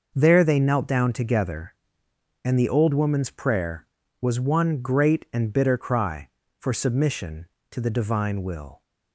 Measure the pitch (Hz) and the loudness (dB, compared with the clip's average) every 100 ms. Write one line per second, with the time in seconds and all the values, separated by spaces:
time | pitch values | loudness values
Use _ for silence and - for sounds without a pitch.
0 | _ 135 151 175 156 143 139 143 - 131 | _ 2 6 6 6 4 2 0 0 0
1 | 123 117 117 117 90 80 85 _ _ _ | 0 0 0 0 0 -6 -12 _ _ _
2 | _ _ _ _ 127 127 123 139 160 143 | _ _ _ _ -2 0 2 2 2 2
3 | 147 143 135 - 139 104 85 82 _ _ | 0 0 -4 -4 -2 0 -2 -6 _ _
4 | _ _ 123 120 131 160 165 147 123 131 | _ _ -4 -2 0 0 0 -2 -2 2
5 | 151 156 - 117 110 135 131 127 - 120 | 2 0 -2 -4 0 0 0 0 -2 -2
6 | 98 76 69 _ _ _ 135 120 131 123 | -2 -6 -14 _ _ _ -6 -2 -2 0
7 | 147 - 82 78 82 _ _ - 117 113 | 0 -2 -10 -10 -16 _ _ -6 -4 -2
8 | 104 110 104 101 92 80 71 67 _ _ | -2 -2 -2 -4 -4 -8 -10 -18 _ _
9 | _ | _